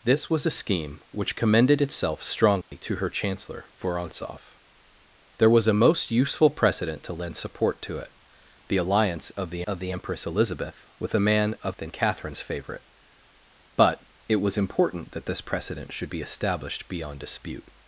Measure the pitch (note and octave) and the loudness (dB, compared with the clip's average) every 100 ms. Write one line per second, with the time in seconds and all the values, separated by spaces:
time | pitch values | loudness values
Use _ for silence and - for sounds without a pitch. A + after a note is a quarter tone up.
0 | - C#3+ - D#3+ E3+ - - F2+ D2+ D2 | 2 0 2 0 2 2 2 -2 -2 -12
1 | - G#2 G2+ - A2+ A2 B2+ C#3+ C#3 - | -10 -6 -4 0 4 6 6 4 2 0
2 | E2 D#2 - - A2 G2 - - - G2 | 0 -2 -4 4 4 4 -2 -14 -6 -4
3 | F#2 - G2+ F#2+ - - - _ F#2 F2 | -2 -2 -4 -4 -8 -10 -14 _ -4 -4
4 | F2 - - - - - _ _ _ _ | -6 -8 -10 -12 -18 -20 _ _ _ _
5 | _ _ _ - A2+ A#2 G#2+ G#2 B2 F3 | _ _ _ 4 6 6 6 6 4 4
6 | - A#2 C3+ - D3+ - G#2 - E2 D#2+ | 0 0 0 4 4 6 2 2 -4 -6
7 | - E2+ F2 - - - A2 - - D#2+ | -8 -6 -6 -4 -6 0 0 0 -8 -8
8 | - _ _ _ - - _ F#2+ F2 G2+ | -8 _ _ _ -20 -20 _ -2 2 2
9 | G#2 E2+ - - F2+ F2 F2 F2+ F#2 F#2 | 2 -2 -6 -6 -8 -6 -6 -4 -6 -6
10 | - F2 F#2 E2+ A#2 C#2+ D2 - - - | -6 -6 -2 0 0 0 -8 -10 -20 -10
11 | G#2+ G#2 G#2 G#2+ G#2+ G#2+ G2 - D#2+ - | -4 0 2 2 0 -2 -8 -6 -12 -2
12 | A2 - - C#2+ - D2+ - - _ _ | -2 -2 -8 -10 -6 -8 -8 -14 _ _
13 | _ _ _ _ _ _ _ - G2 D#2+ | _ _ _ _ _ _ _ 4 4 4
14 | - _ - G#2+ G2+ G#2 G2 - - F2 | -12 _ 0 2 2 0 0 2 0 -2
15 | - E2 - - - F2 - D#2+ - - | -8 -8 -6 -6 -4 -4 -4 -8 -10 -8
16 | E2 E2 - - G#2 F2 C#2+ - - F2 | -8 -6 -4 -2 -2 -4 -6 -10 -8 -8
17 | D2+ C#2+ - - - B1 - _ | -8 -8 -8 -6 -8 -12 -14 _